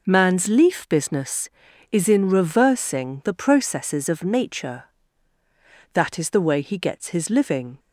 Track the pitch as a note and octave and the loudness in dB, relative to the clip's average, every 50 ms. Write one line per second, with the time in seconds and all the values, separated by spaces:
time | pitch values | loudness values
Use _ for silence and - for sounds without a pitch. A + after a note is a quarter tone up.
0 | _ F#3+ F#3 F#3+ F#3 F#3 F#3 F3+ - G#3 G#3+ B3+ E4 F4+ - - - _ - D3+ | _ 4 4 4 4 4 2 0 0 2 4 6 4 4 4 -2 -4 _ 0 0
1 | - - - C#3 C3+ - - - - - _ _ _ _ _ _ _ _ - G#3 | 0 -2 -6 -6 -6 -6 -8 -8 -8 -10 _ _ _ _ _ _ _ _ -2 0
2 | E3+ G#3+ G#3+ G3 G3 F#3+ F#3+ F#3+ F#3 D#3+ - A3+ B3+ C4+ C4 - - - - C3 | 4 4 4 4 4 2 2 2 2 2 2 4 4 4 2 0 -4 -6 -6 -6
3 | B2+ B2+ C3+ C3+ _ G#3 F#3+ - - C4+ C#4+ C#4 - - - C3+ - - - D3 | -6 -6 -10 -6 _ -6 -6 -2 2 4 4 4 4 0 -6 -6 -6 -4 -4 -4
4 | C#3 - E3+ - E3 F#3 A3 B3+ A#3 - - - - C3 A#2+ B2+ - _ _ _ | -2 -2 -4 -2 -2 -2 -2 -2 -2 -4 -8 -10 -10 -10 -12 -12 -16 _ _ _
5 | _ _ _ _ _ _ _ _ _ _ _ _ _ _ - - _ _ _ F3 | _ _ _ _ _ _ _ _ _ _ _ _ _ _ -20 -20 _ _ _ 0
6 | D#3 - - - D#3+ - - G#3 F3 D#3 D3 D3 C#3+ - G#3 F3+ - - - _ | 0 0 -2 -8 -8 0 0 0 2 2 0 0 -2 -4 -8 -6 -4 -6 -6 _
7 | - - - E3+ D#3+ - G#3+ C4+ C#4+ - D#3 C3 B2 B2 B2+ - _ _ | -12 -6 -6 -6 -4 0 0 0 0 0 -4 -6 -6 -10 -16 -18 _ _